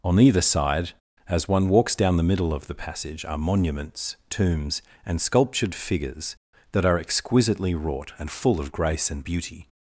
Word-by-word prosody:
On 90 +1 +3
either 125 -7 +8
side, 85 +1 +2 0.4
as - - -1
one 95 -1 +2
walks 115 +5 +5
down 95 -4 +3
the 85 - +2
middle 90 -2 +1
of 70 - -7
the - - -9
passage, 80 +2 -8
are 75 -3 -6
monuments, 80 -3 -2
tombs, 80 -7 -1 0.2
and 85 -2 -3
sculptured 125 -6 +2
figures 65 -5 -5 0.4
that 95 - +2
are 90 -1 +4
exquisitely 100 +1 +1
wrought 80 -1 -5
and - - -8
full - - +1
of 70 0 -7
grace 80 -1 0
and 70 -4 -9
beauty. 85 +2 -7
85 Hz, 170 wpm, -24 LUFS, 80-95 Hz, 0.4 s, either